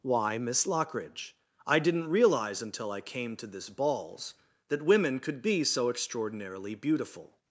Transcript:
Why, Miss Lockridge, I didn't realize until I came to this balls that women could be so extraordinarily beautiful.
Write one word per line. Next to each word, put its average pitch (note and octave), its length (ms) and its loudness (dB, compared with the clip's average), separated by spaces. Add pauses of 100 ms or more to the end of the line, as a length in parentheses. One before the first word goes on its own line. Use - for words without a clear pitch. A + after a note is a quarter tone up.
Why, A2+ 360 2
Miss A#2+ 260 0
Lockridge, D#3 680 -4 (340)
I D3 100 4
didn't E3 320 2
realize D3 520 4
until A2 300 -6
I G2+ 100 -6
came A#2 340 -8
to A2 100 -12
this F#2+ 240 -12
balls B2+ 640 -4 (360)
that D3 120 0
women D#3 380 4
could C3+ 220 -6
be G3+ 220 2
so B2 260 2
extraordinarily G#2+ 840 -6
beautiful. G#2+ 640 -2 (120)